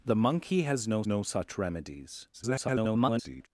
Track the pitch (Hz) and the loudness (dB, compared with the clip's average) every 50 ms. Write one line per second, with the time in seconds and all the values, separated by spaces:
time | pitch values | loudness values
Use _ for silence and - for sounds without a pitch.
0 | _ 127 113 107 110 123 156 170 - - 190 185 160 143 139 127 107 113 110 107 | _ 2 4 4 4 4 2 0 0 0 0 2 2 2 0 0 0 0 0 0
1 | 107 104 104 104 101 - - 95 90 - - - 98 90 87 82 73 73 71 71 | 2 0 0 0 0 -2 -2 -4 -4 -4 -4 -4 -2 -2 -2 -4 -8 -10 -12 -14
2 | 67 - - - - _ _ - - 117 131 131 - 127 131 113 110 110 110 113 | -14 -16 -16 -18 -18 _ _ -8 -2 -2 -2 0 0 0 0 2 2 2 2 4
3 | 123 127 117 117 - - 131 131 - _ | 4 4 2 0 -2 -6 -14 -14 -16 _